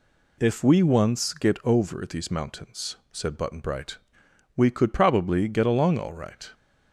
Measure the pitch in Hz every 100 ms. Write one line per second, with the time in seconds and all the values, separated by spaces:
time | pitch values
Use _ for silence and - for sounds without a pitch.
0 | _ _ _ _ 117 - 123 175 175 123
1 | 107 120 - - 110 104 123 120 98 -
2 | 90 85 - 85 69 - - - - -
3 | _ - 82 76 80 80 78 67 - -
4 | _ _ _ _ _ - 123 - 120 -
5 | 190 113 90 90 110 110 113 120 165 147
6 | - 82 - - - - _ _ _